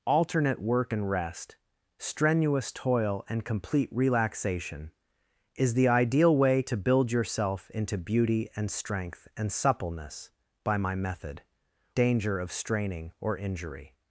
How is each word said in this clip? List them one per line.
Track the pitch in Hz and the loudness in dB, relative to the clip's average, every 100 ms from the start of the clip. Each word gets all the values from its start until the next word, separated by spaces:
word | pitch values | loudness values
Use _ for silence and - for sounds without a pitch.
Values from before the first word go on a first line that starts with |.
Alternate | - 147 165 165 143 127 | 2 2 2 2 0 0
work | 107 123 123 | 0 0 0
and | 107 98 | -2 0
rest, | 95 82 80 - - _ _ _ _ | 0 -2 -8 -18 -20 _ _ _ _
strenuous | - - 156 165 156 139 - | -12 0 2 4 2 0 -2
toil | - 127 123 107 98 - | -4 0 2 2 -2 -2
and | 113 | -4
complete | - 110 - 147 - | -2 -4 0 0 0
relaxation, | 110 131 120 110 - 104 90 - 73 78 _ _ _ _ _ _ - | 0 2 2 0 -2 -2 -2 -6 -10 -12 _ _ _ _ _ _ -2
is | 131 | 0
the | 117 127 | 4 4
ideal | 123 123 135 170 143 | 4 4 4 6 6
way | 135 131 | 4 2
to | 127 110 | 0 -2
build | 110 131 123 | 2 2 4
yourself | 120 110 - 101 95 - | 0 0 -2 -2 -2 -6
into | 110 104 98 | -6 -2 -4
beauty | 85 113 113 110 113 - | 0 2 2 0 -2 -4
and | 104 | -4
strength | - - 101 90 - - - | -6 -6 -6 -6 -12 -16 -6
and | 107 | -4
suppleness | - 139 123 87 82 73 - - _ _ _ | 0 0 0 -4 -6 -10 -14 -18 _ _ _
by | - 104 | -2 0
my | 95 95 | 0 0
method, | 95 90 76 73 _ _ _ _ _ | -4 -4 -10 -12 _ _ _ _ _
danger | - 123 120 104 98 | 0 2 2 0 -2
of | 90 | -4
straining | - - 110 101 85 80 _ | -8 -4 -2 -2 -6 -10 _
or | 104 87 | -4 -2
injury. | 101 90 82 69 71 _ _ | -4 -4 -6 -10 -14 _ _